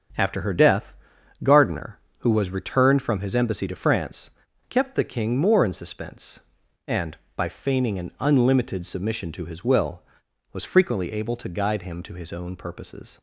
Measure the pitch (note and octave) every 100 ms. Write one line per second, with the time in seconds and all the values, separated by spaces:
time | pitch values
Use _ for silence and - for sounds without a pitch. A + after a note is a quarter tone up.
0 | _ - G2 F#2+ F#2+ F2 D3 G2+ - -
1 | _ _ _ _ - D3 A2+ D#2 - -
2 | _ _ B2 A2 F#2 F#2+ - - C3 C#3
3 | - G2 G2+ A#2+ A#2+ G#2 F#2+ - D#3 A2
4 | D2+ - - _ _ _ _ B3 C4 -
5 | A2 A#2+ A2 B2+ F3+ A3 G#2+ F2+ F2 -
6 | E2 G#2+ - - _ _ _ _ - A2
7 | E2+ - _ - F2 - - C3 B2 G2
8 | F2 _ C#3 C#3 B2 C3+ A#2 F#2 F2 F2+
9 | G2+ A2 F2 D#2+ D#2+ E2 A#2 B2+ D#2 -
10 | _ _ _ _ _ F#2+ - F#3 F#3 G#2
11 | F2+ G#2+ G#2+ A#2 F#2+ F2 G2+ G#2+ F#2 E2+
12 | - E2+ E2+ F2 F2+ F#2 F2+ - - -
13 | - -